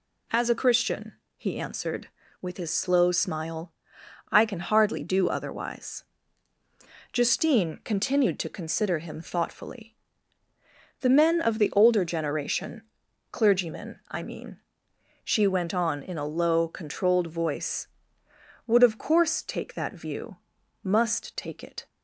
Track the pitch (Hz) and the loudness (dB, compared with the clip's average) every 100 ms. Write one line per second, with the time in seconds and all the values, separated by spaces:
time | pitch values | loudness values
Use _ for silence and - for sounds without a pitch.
0 | _ _ _ 233 240 226 254 226 - 170 | _ _ _ 0 2 2 4 2 0 -4
1 | - _ _ _ 202 117 156 - 165 - | -6 _ _ _ -4 -4 -6 -6 -6 -6
2 | - _ _ _ 180 180 170 - - 180 | -10 _ _ _ -8 -6 -6 -4 2 4
3 | 180 175 - 156 160 165 170 _ _ - | 4 2 -2 -4 -4 -8 -10 _ _ -20
4 | - - _ 208 220 170 180 214 208 220 | -20 -20 _ 2 2 -2 2 2 4 0
5 | 165 190 180 - 143 - - - - - | 0 0 2 -2 -4 -6 -8 -8 -14 -16
6 | _ _ _ _ _ _ _ _ - - | _ _ _ _ _ _ _ _ -20 -20
7 | - - 240 - 320 262 165 - - 202 | -6 0 0 2 2 2 2 -4 -4 -2
8 | - 277 233 151 156 - 160 - 202 160 | 0 2 2 0 -6 -6 -6 -2 0 0
9 | 165 151 - 180 160 - 76 - - _ | -2 -10 -4 -2 -2 -4 -10 -10 -14 _
10 | _ _ _ _ _ _ _ _ _ _ | _ _ _ _ _ _ _ _ _ _
11 | 254 269 320 339 - 220 220 - 226 226 | 4 6 6 2 0 2 2 6 6 4
12 | 175 165 151 151 165 - 160 - _ _ | 0 -2 -2 -2 -4 -6 -6 -12 _ _
13 | _ _ _ - 214 196 175 156 - - | _ _ _ 2 4 4 -2 -8 -10 -14
14 | _ 170 170 - - 175 _ _ _ _ | _ -8 -8 -10 -12 -14 _ _ _ _
15 | _ _ - - 202 180 170 190 170 147 | _ _ -4 2 2 2 0 0 0 -2
16 | - 165 147 160 170 165 165 - 156 - | -6 -6 -4 0 2 2 0 -4 -10 -2
17 | 180 180 170 165 165 139 - - - _ | 2 2 0 -2 -2 -2 -6 -10 -12 _
18 | _ _ _ _ - - - 226 233 220 | _ _ _ _ -20 -20 2 6 6 4
19 | - 320 330 - - 180 - - 147 165 | 2 4 4 -2 -6 -6 -6 -6 -6 -6
20 | 160 135 - - _ _ _ _ 190 208 | -6 -6 -8 -14 _ _ _ _ 0 2
21 | 226 - - - 160 - - - - _ | 2 -4 -8 -10 -10 -10 -12 -14 -16 _